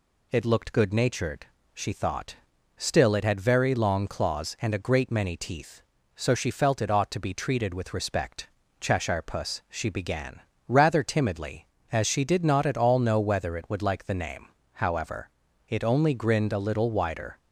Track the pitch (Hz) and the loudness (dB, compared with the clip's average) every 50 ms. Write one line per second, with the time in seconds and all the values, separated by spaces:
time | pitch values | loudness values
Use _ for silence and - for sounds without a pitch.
0 | _ _ _ _ _ _ - 120 104 117 113 - - - - 127 107 92 101 113 | _ _ _ _ _ _ 0 0 4 4 2 2 0 0 2 2 2 4 2 2
1 | 120 127 - - - 78 71 - - _ _ _ _ _ _ - - 113 95 - | 2 0 0 -2 -6 -6 -6 -10 -16 _ _ _ _ _ _ -8 -6 -6 -4 -2
2 | - 87 - - - - - - _ _ _ _ _ _ _ _ - - - 170 | -2 -2 -2 -4 -10 -12 -18 -20 _ _ _ _ _ _ _ _ -8 2 6 6
3 | 135 107 104 104 98 107 104 98 92 123 123 127 127 131 131 117 110 101 98 98 | 6 6 4 2 2 0 -2 0 2 2 2 4 2 2 0 2 2 2 2 0
4 | 101 98 - - 107 85 78 73 80 - - _ - 113 104 98 - - 127 131 | -2 -4 -2 -2 -2 -2 -2 -4 -6 -8 -8 _ -4 -4 -4 -4 0 2 2 2
5 | 127 - 117 107 101 92 82 - - - 95 73 - - - - _ _ _ _ | 2 0 -2 -2 -2 -2 -4 -8 -8 -10 -10 -10 -12 -16 -20 -20 _ _ _ _
6 | _ _ _ - - - 123 - - 127 - - 147 139 139 - 113 98 104 104 | _ _ _ -4 0 2 2 2 0 -4 -2 2 0 0 2 0 -2 0 2 2
7 | 98 - - 104 87 98 92 - - - 131 123 113 95 87 92 90 - - - | 0 0 -4 -6 -6 -6 -6 -4 -4 -2 -2 0 -2 -4 -4 -6 -8 -6 -6 -6
8 | - - - 87 69 - _ - - _ _ _ _ _ _ _ - - 117 92 | -6 -2 -2 -4 -4 -4 _ -16 -18 _ _ _ _ _ _ _ 0 0 0 2
9 | - - 90 82 - - - 87 76 - - - _ _ - - - 110 90 98 | 2 -2 -2 -4 -4 -6 -8 -6 -6 -6 -8 -10 _ _ -10 -6 -6 -4 -4 -4
10 | 87 - 87 78 71 - - - - _ _ _ _ - 117 135 147 165 160 160 | -6 -6 -6 -6 -8 -12 -14 -18 -20 _ _ _ _ 2 4 6 6 6 4 2
11 | 117 - - 156 139 - 80 85 78 69 82 - _ _ _ _ _ _ - 113 | -2 0 0 0 0 0 -2 -4 -8 -10 -10 -14 _ _ _ _ _ _ 0 0
12 | 107 - - 143 139 131 175 185 170 156 143 139 - 139 127 120 117 120 127 127 | 0 0 0 -2 0 0 0 2 2 2 2 2 2 0 0 2 4 4 4 4
13 | 123 113 110 107 104 104 101 95 - 87 85 82 - _ 107 92 101 98 95 - | 4 4 4 2 2 2 0 0 0 -4 -6 -6 -6 _ -4 -2 0 -2 -2 -2
14 | - - 101 92 82 71 67 64 55 - _ _ _ _ _ - 101 90 85 82 | -4 -4 -4 -4 -4 -6 -8 -14 -16 -20 _ _ _ _ _ -2 -2 0 0 -2
15 | 78 - - - - _ _ _ _ _ _ _ _ _ 117 107 - 113 123 147 | -4 -6 -8 -12 -12 _ _ _ _ _ _ _ _ _ -4 -2 0 2 2 2
16 | 160 160 139 110 107 110 113 107 107 104 110 101 98 107 107 104 113 120 110 101 | 2 2 0 0 0 2 2 2 2 0 0 -2 -2 -2 0 0 0 0 0 0
17 | 87 82 80 - - - - _ _ _ | -2 -2 -4 -8 -10 -12 -14 _ _ _